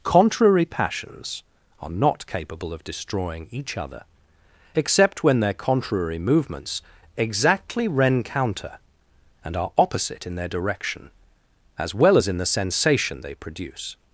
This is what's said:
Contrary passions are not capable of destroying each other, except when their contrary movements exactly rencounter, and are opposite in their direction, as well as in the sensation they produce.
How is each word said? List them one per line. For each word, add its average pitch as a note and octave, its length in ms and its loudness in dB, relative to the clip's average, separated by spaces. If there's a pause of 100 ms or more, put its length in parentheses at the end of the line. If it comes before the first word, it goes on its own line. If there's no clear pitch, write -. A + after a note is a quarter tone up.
Contrary G3 600 6
passions - 760 -6 (360)
are D2+ 100 -10
not A2 360 0
capable E2 480 -8
of D#2+ 100 -12
destroying E2 680 -6
each C3 260 -8
other, C2+ 260 -10 (720)
except - 500 2
when C3 180 4
their G2+ 120 2
contrary F#2+ 640 0
movements F#2+ 640 0 (360)
exactly C3 720 0
rencounter, C3 920 0 (680)
and E2 100 -6
are F2+ 220 -2
opposite - 480 0
in F2+ 100 -8
their F2 120 -6
direction, F2+ 640 -6 (680)
as E2 160 -6
well D#3+ 240 6
as G2+ 120 4
in F#2 100 -2
the F2+ 80 -2
sensation F#2+ 760 -2
they C#2 140 -12
produce. - 600 -12 (180)